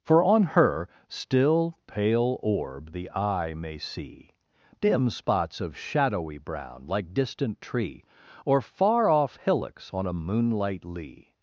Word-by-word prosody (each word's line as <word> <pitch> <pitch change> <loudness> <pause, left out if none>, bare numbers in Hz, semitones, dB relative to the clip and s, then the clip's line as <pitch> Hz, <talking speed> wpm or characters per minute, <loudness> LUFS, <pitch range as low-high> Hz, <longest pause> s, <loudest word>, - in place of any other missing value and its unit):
For 160 +2 +7
on 210 +4 +6
her 90 - +3 0.2
still, 160 +6 +2
pale 115 +5 +1
orb, 80 -7 -3
the 90 +1 -8
eye 95 -5 -1
may 80 -1 -8
see - - -10 0.5
Dim 130 -12 +3
spots - - -1
of - - -6
shadowy 80 -3 -1
brown, 65 -2 -10
like 95 -1 -3
distant 130 -2 -2
tree - - -4 0.4
Or 135 0 +4
far 215 - +3
off 150 -4 +3
hillocks - - -2
on 95 0 -2
a 90 - -3
moonlight 100 +1 -1
lea. 85 -3 -12
105 Hz, 135 wpm, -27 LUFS, 85-140 Hz, 0.5 s, For